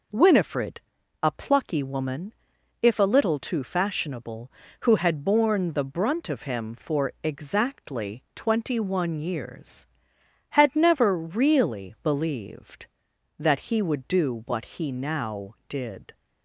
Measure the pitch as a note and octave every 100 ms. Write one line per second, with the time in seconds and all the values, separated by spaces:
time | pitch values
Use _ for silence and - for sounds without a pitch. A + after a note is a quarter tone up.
0 | _ G#3 F#4 C4 - C3 G#2 - _ _
1 | _ _ D#3 - - C#4 - D#3 C3+ C3+
2 | C3 C3+ F#3+ _ _ _ _ _ A#3+ -
3 | G3 B3+ A3+ D3 - D#3+ B2+ F3 G3 -
4 | D#3 B2+ A#2 A2+ A#2+ - - _ - A3
5 | F3 D#3 D3+ A3 A3 G#3 F3 D3 C3+ E3
6 | A3 E4 - C3+ C#3+ B2 A2 A#2 - D3+
7 | C#3 _ D#3 C#3+ D3 G3+ B3+ - - B2+
8 | G2+ A2+ _ - - A3 A3+ A#3+ G3 F#3+
9 | E3+ D#3 D#3+ E3+ A2 - - - - _
10 | _ _ _ _ _ - D4 D4+ E4+ D#4+
11 | A3 F3 E3 F#3+ C#4+ D4+ D#3+ G#2+ F#2+ -
12 | D#3 C#3+ E3 C3 G2+ - - - - _
13 | _ _ _ - D#3 C#3 - A3+ F#3 C#3+
14 | - F#3 C#3+ A#2 A2 A#2 - - D3+ B2+
15 | C3+ D#3 A2+ G#2 G2 - _ C#3 B2 G2+
16 | - _ _ _